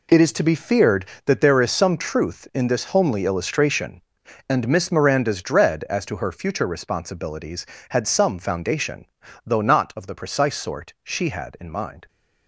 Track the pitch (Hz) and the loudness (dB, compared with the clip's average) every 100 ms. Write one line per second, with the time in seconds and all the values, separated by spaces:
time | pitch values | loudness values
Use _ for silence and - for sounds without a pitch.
0 | - 160 160 - 160 160 - 240 139 98 | 4 6 6 2 0 0 0 4 4 4
1 | - - - 135 147 135 120 - 185 170 | -2 -6 0 4 6 6 2 2 2 2
2 | - 254 87 - - - 123 - - 190 | -2 0 -2 -4 -8 -4 0 -2 0 2
3 | 175 104 95 95 87 - 147 - 85 - | 2 0 0 -2 -2 0 0 0 -6 -12
4 | _ _ - - - 131 113 170 - 165 | _ _ -20 -20 -4 -2 2 0 2 0
5 | 143 135 113 95 - 160 147 78 - 101 | 2 0 0 -2 0 2 2 0 -6 -6
6 | - 98 101 - 190 190 107 82 - 90 | -6 -6 -6 -4 -8 -4 -4 -4 -6 -8
7 | 87 85 80 78 78 85 - - - 127 | -8 -8 -8 -8 -10 -12 -14 -20 -4 -2
8 | 107 - 196 92 - 87 85 147 - 50 | 0 0 0 0 -4 -4 -4 -4 -6 -10
9 | - _ - - - 110 107 143 - - | -18 _ -20 -20 -2 0 4 2 2 -10
10 | 101 92 - - 143 - - 71 - _ | -12 -12 -8 -2 -2 -2 -8 -10 -12 _
11 | - - 170 92 62 - 85 87 92 - | -12 -6 -4 -6 -12 -14 -10 -8 -8 -12
12 | - _ _ _ | -20 _ _ _